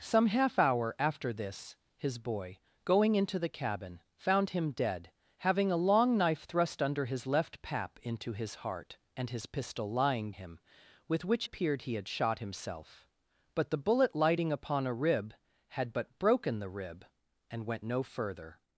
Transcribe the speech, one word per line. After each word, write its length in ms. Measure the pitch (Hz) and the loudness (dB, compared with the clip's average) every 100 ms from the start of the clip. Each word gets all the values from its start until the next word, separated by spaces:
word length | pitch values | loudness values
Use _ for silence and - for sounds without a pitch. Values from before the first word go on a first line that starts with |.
Some 220 | - 226 | 4 4
half 320 | 226 226 269 - | 4 4 2 4
hour 380 | 151 120 113 - | 4 4 0 0
after 340 | 147 151 131 | 0 0 -4
this, 440 | 110 101 - - - _ | -4 -6 -8 -16 -20 _
his 220 | _ 143 120 | _ -6 -4
boy, 400 | 117 107 92 95 _ _ | -4 -4 -6 -12 _ _
going 280 | - 190 214 | 4 6 6
into 240 | 208 196 185 | 4 2 0
the 160 | 165 | -4
cabin, 480 | - 123 101 95 87 _ | -2 -2 -2 -6 -12 _
found 340 | _ - 196 196 | _ 2 2 2
him 220 | 180 156 | 0 -2
dead, 400 | 131 117 90 87 _ _ _ | 0 0 -2 -10 _ _ _
having 340 | 190 185 196 | 0 2 2
a 60 | 170 | 2
long 400 | 185 208 247 226 | 4 4 4 4
knife 280 | 175 160 | 2 0
thrust 360 | - 170 170 - | -2 0 0 0
under 240 | 139 143 | -2 0
his 220 | 127 131 131 | -2 -4 0
left 340 | 143 160 - | 0 0 -10
pap 380 | - 135 95 - | -6 -4 -4 -8
into 320 | 120 113 - | -6 -6 -6
his 220 | 104 110 - | -6 -8 -6
heart, 320 | 113 90 - - _ | -6 -6 -10 -20 _
and 140 | - 123 | -8 -6
his 160 | 120 | -6
pistol 460 | - 143 123 - 104 | -6 -8 -8 -6 -4
lying 400 | 120 139 123 107 | 0 2 0 -4
him, 300 | 95 90 82 _ - - - _ | -8 -14 -16 _ -20 -20 -20 _
with 180 | 160 175 | -4 0
which 200 | 226 | -2
appeared 400 | - - 165 139 | -2 -2 0 0
he 100 | - | -2
had 160 | 110 98 | -4 -4
shot 300 | - 113 110 | 0 0 0
himself; 680 | 101 92 - 82 - - _ _ _ _ _ | -6 -8 -8 -10 -12 -20 _ _ _ _ _
but 160 | - 151 | -4 -2
the 80 | 147 | 0
bullet 380 | 165 247 262 | 2 4 4
lighting 360 | 151 156 170 165 | 4 2 4 0
upon 360 | 147 - 143 131 | -2 -2 -2 0
a 80 | |
rib, 400 | 117 156 131 107 - _ _ _ | 0 2 2 -2 -14 _ _ _
had 240 | - 123 | -6 -4
but 240 | 120 - _ | -4 -6 _
broken 420 | 202 247 156 110 | 2 4 2 -4
the 120 | 98 | -4
rib, 340 | 98 92 85 - _ _ _ _ | -6 -8 -10 -18 _ _ _ _
and 160 | 117 110 | -8 -4
went 180 | 113 | -4
no 220 | 110 123 | -2 -2
further. 560 | 135 - 107 87 80 - _ | -2 -4 -6 -6 -14 -18 _